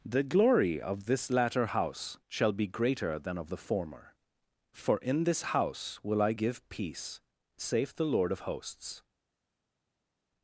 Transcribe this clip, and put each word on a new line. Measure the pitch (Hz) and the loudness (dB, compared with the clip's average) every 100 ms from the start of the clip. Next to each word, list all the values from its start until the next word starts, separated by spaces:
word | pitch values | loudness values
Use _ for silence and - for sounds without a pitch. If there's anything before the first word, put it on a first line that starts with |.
The | 113 123 | 0 0
glory | 139 180 233 226 95 76 | 4 4 6 6 4 0
of | 62 101 98 | -4 -4 0
this | 131 - | -2 2
latter | 123 120 131 113 | 2 2 2 0
house | 113 80 - - - _ | 0 0 -4 -12 -14 _
shall | - 110 | 0 0
be | 101 104 | 2 -4
greater | 101 120 135 92 78 | 0 0 0 -2 -2
than | 76 90 | -4 -6
of | 78 | -6
the | 90 | -8
former, | - 104 82 65 - _ _ _ _ _ _ | -2 -2 -2 -10 -18 _ _ _ _ _ _
for | - - 110 | -4 0 2
in | 123 147 | 2 2
this | 170 165 - 147 | 2 0 0 0
house | 85 67 - - | 0 -4 -12 -8
will | 104 107 | -2 2
I | 104 | 2
give | 113 107 127 _ | 2 -2 -2 _
peace, | - 90 76 - - _ _ _ _ | -6 -6 -6 -12 -14 _ _ _ _
saith | - 117 139 | -2 0 0
the | - 160 | -2 0
Lord | 117 90 | 2 2
of | 95 | 0
Hosts." | - 73 - - - - _ _ _ _ _ _ _ _ _ _ _ _ _ _ | -4 -6 -8 -14 -14 -14 _ _ _ _ _ _ _ _ _ _ _ _ _ _